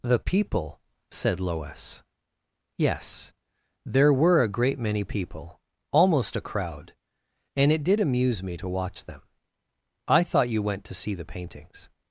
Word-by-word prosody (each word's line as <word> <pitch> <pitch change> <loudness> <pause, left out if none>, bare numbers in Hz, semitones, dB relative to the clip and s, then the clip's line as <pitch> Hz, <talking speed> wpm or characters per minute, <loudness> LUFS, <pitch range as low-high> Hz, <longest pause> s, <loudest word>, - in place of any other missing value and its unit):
"The 125 -1 +2
people!" 180 - -2 0.3
said 90 0 +1
Lois. 80 -4 -4 0.7
"Yes. - - -1 0.5
There 145 +2 +5
were 165 +2 +5
a - - +1
great 125 +7 0
many 105 -3 -1
people; 90 -4 -8 0.3
almost 160 -4 +4
a - - -1
crowd; 85 -8 -7 0.6
and 140 +2 +5
it 155 -1 +1
did 195 +7 +3
amuse 125 - +1
me 90 -2 -6
to 90 +2 -7
watch 95 0 -5
them." - - -15 0.8
"I - - +6
thought 120 -8 +1
you 110 -1 0
went 100 -1 -4
to - - -7
see 100 +3 +2
the 85 -3 -9
paintings." 85 -1 -11
105 Hz, 150 wpm, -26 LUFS, 90-135 Hz, 0.8 s, I